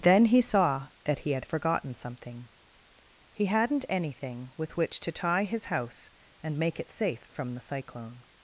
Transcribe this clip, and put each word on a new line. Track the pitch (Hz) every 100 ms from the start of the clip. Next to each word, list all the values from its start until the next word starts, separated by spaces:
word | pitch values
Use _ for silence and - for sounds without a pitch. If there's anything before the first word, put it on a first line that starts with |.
Then | 175 196
he | 233 247
saw | 240 202 165 135 135 -
that | - 143
he | 151
had | 131
forgotten | - 156 165 165 139
something. | 120 123 123 123 120 120 - - - - - - - -
He | -
hadn't | 196 220 233 285 -
anything | 190 160 131 131 120 131 -
with | 160
which | - 165 -
to | -
tie | - 180 180
his | 202 220 -
house | 156 120 - - - - -
and | 160 151
make | 165 -
it | -
safe | - 208 117
from | - - 123
the | 123
cyclone. | - 139 - 120 113 123 - -